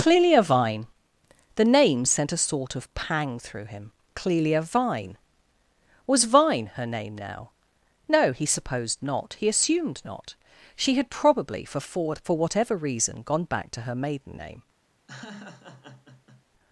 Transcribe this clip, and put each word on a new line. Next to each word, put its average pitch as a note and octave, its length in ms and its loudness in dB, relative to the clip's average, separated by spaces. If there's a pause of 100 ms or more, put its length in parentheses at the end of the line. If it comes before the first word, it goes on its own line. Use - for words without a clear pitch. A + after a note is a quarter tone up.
Clelia E4+ 400 6
Vine! A#2+ 460 2 (680)
The A3 80 6
name A3+ 400 6
sent F#3+ 260 0
a F3 60 -4
sort C#3 400 -4
of - 180 -10
pang D3+ 420 -4
through G#2 280 -12
him. G2+ 260 -14 (240)
Clelia D#3+ 460 0
Vine! D#3+ 560 -4 (920)
Was C4 160 4
Vine A#3 520 4
her B2 120 -6
name G#2+ 300 -6
now? G2+ 320 -12 (580)
No, D4+ 240 4
he D3+ 140 -4
supposed - 580 -4
not, C3+ 380 -6
he G#3 80 2
assumed D4+ 560 0
not. - 320 -14 (400)
She C4 180 0
had C4+ 140 0
probably, - 560 0
for - 160 -6
for E3 560 -4
whatever G3+ 400 0
reason, B2 480 -4
gone D#3 180 -2
back - 300 -6
to B2 80 -10
her A#2+ 140 -6
maiden C3+ 420 -6
name. - 260 -16 (2000)